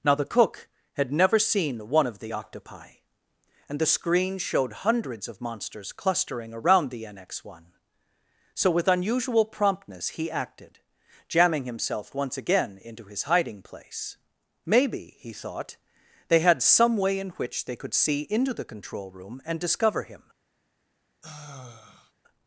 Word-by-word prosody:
Now 145 -1 +5
the 145 0 -2
cook 235 - +2 0.3
had 140 -3 -2
never 185 +8 +4
seen 150 - +1
one 155 0 +4
of 110 -5 -9
the - - -9
octopi, - - -11 0.8
and 145 +1 -6
the 160 - +2
screen 185 +4 +3
showed 130 - -2
hundreds 215 - -1
of 115 -1 -13
monsters 110 -3 -7
clustering 180 - -2
around 165 +4 +4
the 115 -3 -9
N 105 -2 -15
X 95 -1 -9
one. 85 -3 -18 0.8
So 185 - +3
with 170 +1 0
unusual 225 +6 +2
promptness 195 - -2
he 160 0 -5
acted, 160 - -8 0.5
jamming 165 -5 +3
himself 115 -2 -4
once 140 -1 -3
again 135 - 0
into 115 +2 -15
his 100 0 -5
hiding 160 - 0
place. - - -9 0.5
Maybe, 250 +5 +1
he - - -12
thought, - - -9 0.5
they 165 -1 +5
had 175 0 +4
some 235 0 +8
way 195 -1 0
in 195 -1 -7
which 125 - -5
they 125 - -6
could - - -9
see 150 -1 +4
into 250 +4 0
the - - -7
control 100 -3 -11
room 100 +8 -14
and 165 0 -5
discover 205 +5 +2
him! - - -19
155 Hz, 150 wpm, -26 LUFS, 115-190 Hz, 0.8 s, some